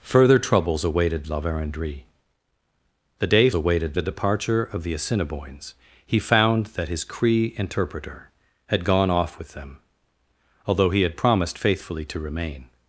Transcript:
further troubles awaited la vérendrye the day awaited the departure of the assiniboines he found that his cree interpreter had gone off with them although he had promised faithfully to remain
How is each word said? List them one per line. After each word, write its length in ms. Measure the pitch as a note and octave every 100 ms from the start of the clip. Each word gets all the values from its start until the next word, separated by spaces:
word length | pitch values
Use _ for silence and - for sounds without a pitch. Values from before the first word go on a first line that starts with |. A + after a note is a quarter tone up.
further 380 | - B2+ B2+ C3
troubles 440 | - G2+ E2+ D#2
awaited 460 | F2 E2 E2+ D#2+ D2
la 100 | D2+
vérendrye 640 | D#2+ D#2+ D#2 D2+ D#2+ C#2+ - _ _ _ _ _ _ _ _ _ _ _
the 80 | F#2
day 240 | G#2 B2+
awaited 460 | F2+ E2 E2+ D#2+
the 80 | E2
departure 640 | D#2+ - G2+ G#2+ - A2+ A2+
of 120 | F#2+
the 100 | E2
assiniboines 800 | D#2 - A2 D#2 D2 C2+ C#2 - - _ _ _
he 140 | A2+
found 480 | - A2+ A2 A2+ G#2+
that 200 | - E2
his 160 | E2+
cree 500 | - - A#2 A2+ A2+ -
interpreter 720 | F#2+ - F2+ D#2 - - - _ _ _ _
had 180 | G#2 F2
gone 240 | F#2+ F#2+
off 280 | F2 E2+ -
with 120 | -
them 300 | - C#2+ C#2 _ _ _ _ _ _ _ _ -
although 240 | G2 F#2
he 120 | G2
had 160 | F2 E2
promised 400 | B2 G#2+ F2 -
faithfully 480 | G#2+ F2+ - D#2+ D#2
to 140 | D#2
remain 500 | D#2 D#2+ E2 C#2 C2 _